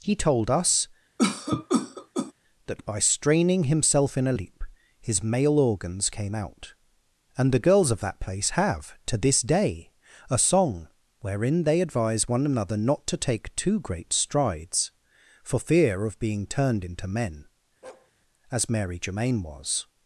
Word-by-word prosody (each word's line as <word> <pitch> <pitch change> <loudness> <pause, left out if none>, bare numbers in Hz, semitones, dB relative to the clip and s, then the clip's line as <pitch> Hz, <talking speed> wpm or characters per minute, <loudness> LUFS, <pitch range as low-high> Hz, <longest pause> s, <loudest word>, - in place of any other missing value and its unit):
He 210 +1 0
told 130 - +1
us, - - +4 1.8
that - - -10
by 105 -1 -7
straining 160 - +4
himself 145 -1 +3
in 130 0 +1
a 130 - +1
leap 95 -8 -6 0.4
his 110 -4 -1
male 135 +7 +2
organs 100 -7 +1
came 105 -2 -8
out; 105 -4 -10 0.6
and 130 +1 +2
the 130 - +4
girls 185 -2 +5
of 115 - -1
that - - -7
place 95 +1 -2
have, - - -2
to - - -2
this 135 +3 +4
day, 150 - 0 0.4
a - - 0
song, 150 - +3 0.3
wherein 120 - -1
they 155 +2 +3
advise 115 - 0
one 120 +4 +1
another 115 -7 -1
not 120 +8 0
to 175 - -1
take 120 - -4
too 200 +3 0
great 85 -2 -7
strides, 95 - 0 0.5
for - - -2
fear 150 - +2
of 110 -1 -7
being 105 -4 -4
turned 125 -8 -1
into 90 +3 -11
men, 95 -8 -6 1.0
as - - 0
Mary 95 -6 -3
Germain 110 +5 -2
was. 75 -5 -4
115 Hz, 145 wpm, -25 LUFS, 100-145 Hz, 1.8 s, girls